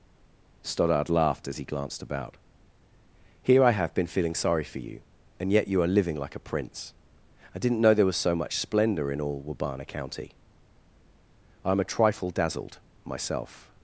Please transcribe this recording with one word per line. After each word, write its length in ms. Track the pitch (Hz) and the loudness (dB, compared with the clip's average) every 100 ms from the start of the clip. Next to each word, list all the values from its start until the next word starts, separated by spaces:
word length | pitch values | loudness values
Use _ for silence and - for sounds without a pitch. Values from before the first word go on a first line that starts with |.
| _ _ - _ _ _ | _ _ -20 _ _ _
Stoddard 460 | - - 85 78 73 | -8 0 2 2 2
laughed 380 | 82 78 71 69 | 2 2 0 -8
as 100 | 69 | -10
he 80 | |
glanced 360 | 67 73 69 - | -6 -6 -6 -10
about. 360 | - 69 64 - - _ - _ _ _ _ _ - - | -8 -8 -8 -14 -20 _ -20 _ _ _ _ _ -20 -6
"Here 220 | - 131 | 4 6
I 80 | 127 | 6
have 240 | 104 85 | 4 0
been 120 | - 87 | 0 -2
feeling 280 | 98 82 | 0 -2
sorry 300 | 82 90 85 | 0 0 0
for 160 | 76 - | -2 -10
you, 220 | 58 55 - _ - _ | -12 -14 -20 _ -20 _
and 140 | 98 | 2
yet 160 | 104 98 | 2 2
you 140 | 95 | 2
are 60 | 85 | 4
living 280 | 101 85 78 | 2 2 -4
like 200 | 71 - | -8 -10
a 100 | - | -6
prince. 480 | 78 60 - - _ _ - - - - | -6 -6 -12 -18 _ _ -20 -20 -20 -16
I 40 | - | -4
didn't 220 | 123 117 | 0 4
know 140 | 113 | 6
there 180 | 107 95 | 6 4
was 60 | 90 | 2
so 180 | 87 85 | 0 0
much 220 | 73 - | -2 -6
splendor 520 | - 104 110 90 69 | -2 0 2 0 -2
in 100 | 73 | -2
all 220 | 73 71 | -4 -4
Wabana 440 | 71 73 73 67 69 | -8 -4 -4 -4 -10
County." 500 | 76 67 - - - - _ _ _ _ _ _ _ _ _ - - | -10 -8 -10 -12 -16 -20 _ _ _ _ _ _ _ _ _ -20 -8
"I'm 160 | 92 98 | 0 0
a 100 | 95 | 0
trifle 400 | - 110 104 90 | 2 2 2 -4
dazzled 500 | 92 82 71 50 - - - | 0 0 -2 -10 -16 -20 -18
myself. 680 | 67 65 - 67 57 - - - | -10 -8 -6 -6 -6 -18 -20 -20